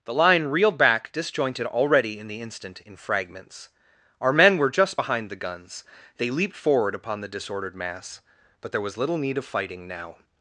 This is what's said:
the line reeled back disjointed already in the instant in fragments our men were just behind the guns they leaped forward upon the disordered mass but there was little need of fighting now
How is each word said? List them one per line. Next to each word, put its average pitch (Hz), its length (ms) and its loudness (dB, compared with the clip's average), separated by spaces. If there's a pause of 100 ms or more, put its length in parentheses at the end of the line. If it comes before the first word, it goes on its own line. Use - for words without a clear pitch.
the 117 80 -6
line 165 320 4
reeled 165 320 2
back 120 340 4
disjointed 131 560 -4
already 123 500 2
in 107 100 -12
the 107 140 -10
instant 101 400 -12
in 104 140 -18
fragments 92 720 -6 (500)
our 131 140 2
men 185 240 6
were 139 140 2
just 190 280 2
behind 117 340 -2
the 98 80 -10
guns 90 480 -10 (320)
they 123 140 -2
leaped 170 240 -2
forward 113 400 2
upon 104 260 -6
the 101 80 -8
disordered 98 460 -8
mass 90 460 -10 (400)
but - 120 -10
there 110 80 -2
was 101 160 -6
little 151 200 -2
need 135 200 -2
of 139 80 -4
fighting 92 420 -6
now 85 300 -12 (240)